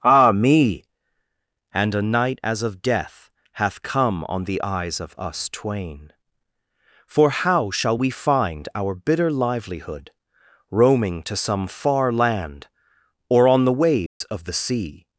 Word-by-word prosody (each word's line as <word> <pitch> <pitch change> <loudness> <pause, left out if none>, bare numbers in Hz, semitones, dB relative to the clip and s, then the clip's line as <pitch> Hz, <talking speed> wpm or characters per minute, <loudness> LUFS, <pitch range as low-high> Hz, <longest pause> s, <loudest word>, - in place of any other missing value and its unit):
Ah 135 -3 +8
me! 120 - +4 0.9
and 100 +3 0
a 105 - 0
night 120 +5 0
as 110 +1 -2
of 100 -5 -5
death - - -3 0.2
hath - - -3
come 115 -12 -1
on 95 0 -5
the 95 0 -3
eyes 90 -4 -4
of - - -11
us - - -6
twain: 85 -8 -9 0.9
for 150 0 +4
how 170 - +1
shall 115 +4 0
we 130 +1 0
find 115 - -1
our 100 -1 -3
bitter 160 - 0
livelihood, 120 - -5 0.6
roaming 110 -6 +3
to 105 - -6
some 100 -2 -2
far 135 +3 0
land, 105 -12 -1 0.6
or 125 0 +6
on 130 0 +5
the 125 0 +3
waves 150 - 0
of 80 - -8
the 90 - -8
sea 105 - -4
110 Hz, 140 wpm, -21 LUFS, 95-130 Hz, 0.9 s, Ah